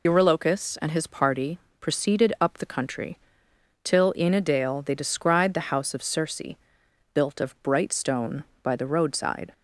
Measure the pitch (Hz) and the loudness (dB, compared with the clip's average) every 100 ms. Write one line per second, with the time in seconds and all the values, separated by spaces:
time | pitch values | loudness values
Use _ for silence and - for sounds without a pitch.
0 | 170 175 185 160 160 190 - - 151 160 | 4 6 6 4 2 0 -4 -6 -2 -2
1 | - - 135 131 139 175 _ _ - - | -4 0 0 0 -4 -8 _ _ -6 -2
2 | - 208 226 - 170 - - - - - | 0 2 2 2 0 0 -8 -6 -6 -8
3 | - - _ _ _ _ _ _ - 180 | -10 -12 _ _ _ _ _ _ 2 4
4 | 185 - 170 196 165 139 131 139 143 139 | 4 2 2 2 2 0 0 -4 -4 -4
5 | 139 - 170 170 190 175 - 139 143 135 | -4 -2 2 4 2 0 -2 -2 -2 -6
6 | - - 156 - - - _ _ _ _ | -4 -4 -4 -6 -12 -14 _ _ _ _
7 | _ 147 143 - 131 - 139 139 185 - | _ 0 0 -2 -8 -4 0 0 0 -2
8 | - 127 117 113 - _ 131 123 131 160 | -2 -2 -2 -6 -12 _ -4 -2 -2 0
9 | 156 - 71 - - _ | 0 -2 -6 -6 -12 _